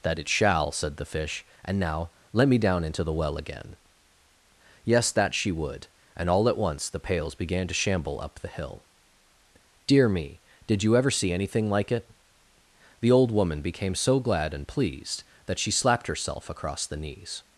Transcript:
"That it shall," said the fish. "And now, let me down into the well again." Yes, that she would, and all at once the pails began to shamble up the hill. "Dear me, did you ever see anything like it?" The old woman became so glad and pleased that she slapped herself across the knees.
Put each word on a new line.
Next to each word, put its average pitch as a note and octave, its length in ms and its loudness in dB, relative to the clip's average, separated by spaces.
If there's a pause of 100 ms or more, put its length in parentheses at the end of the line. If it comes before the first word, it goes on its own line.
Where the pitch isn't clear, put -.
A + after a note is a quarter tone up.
"That E2 180 0
it D2+ 80 -8
shall," E2 440 2
said - 260 -4
the - 80 -6
fish. - 400 -6 (180)
"And G2 140 -2
now, E2 320 -2 (220)
let B2+ 160 4
me B2+ 100 6
down F#2 260 2
into D#2 180 -4
the D#2+ 100 -2
well D#2 240 -2
again." - 400 -12 (1080)
Yes, A#2 280 2
that G2+ 220 2
she - 180 -2
would, C#2+ 360 -6 (280)
and F2 140 -2
all G#2 180 4
at - 100 0
once E2 300 -4
the F2 120 -8
pails E2 340 -4
began F#2 340 -2
to E2+ 60 -6
shamble D#2+ 460 -2
up - 200 -12
the - 80 -12
hill. - 380 -12 (1000)
"Dear C3+ 220 8
me, D#2+ 320 -2 (260)
did G#2 160 2
you A2 140 6
ever C3 140 4
see F#2 220 0
anything G2+ 360 0
like G2+ 220 0
it?" A#2 200 -2 (920)
The A#2 120 6
old B2+ 180 6
woman F2 320 2
became F2+ 320 -4
so C3 260 2
glad D#2+ 340 0
and E2+ 120 -8
pleased - 580 -4 (220)
that F#2+ 120 -4
she - 120 -2
slapped A#2+ 360 2
herself - 440 -6
across - 360 -8
the E2+ 100 -10
knees. - 460 -10 (140)